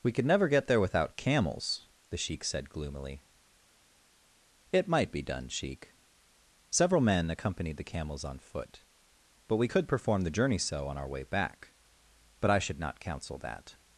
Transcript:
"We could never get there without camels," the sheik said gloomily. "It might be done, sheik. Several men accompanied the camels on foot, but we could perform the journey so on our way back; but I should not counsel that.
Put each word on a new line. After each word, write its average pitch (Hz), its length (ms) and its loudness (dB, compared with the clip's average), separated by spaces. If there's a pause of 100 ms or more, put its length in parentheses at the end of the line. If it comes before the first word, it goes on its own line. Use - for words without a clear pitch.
"We 123 80 2
could 117 140 0
never 185 220 6
get 139 200 4
there 120 120 6
without 87 380 2
camels," - 720 0 (220)
the 85 80 -4
sheik - 260 -4
said 71 260 -4
gloomily. 69 520 -8 (1500)
"It 185 160 2
might 151 240 0
be 76 100 -4
done, 65 260 -6
sheik. - 460 -8 (760)
Several 175 320 4
men 92 280 4
accompanied 82 480 -4
the - 60 -8
camels 76 400 -6
on 67 160 -8
foot, - 440 -10 (640)
but 110 100 2
we 120 100 2
could 175 240 0
perform 110 320 2
the 85 100 0
journey 107 280 2
so 71 280 -4
on 69 120 -6
our 69 100 -6
way 67 140 -6
back; - 500 -4 (680)
but 101 100 4
I 101 80 4
should 82 200 -4
not 78 220 -6
counsel 69 380 -8
that. 58 380 -12 (200)